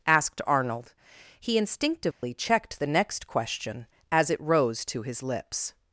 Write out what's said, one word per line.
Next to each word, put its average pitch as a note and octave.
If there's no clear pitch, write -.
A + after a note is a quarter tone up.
asked D#3
Arnold. B2
He A3+
instinctively G#3+
checked -
the C#3+
next E3+
question A2+
as D#3+
it D#3+
rose D3
to A#2
his A#2
lips. -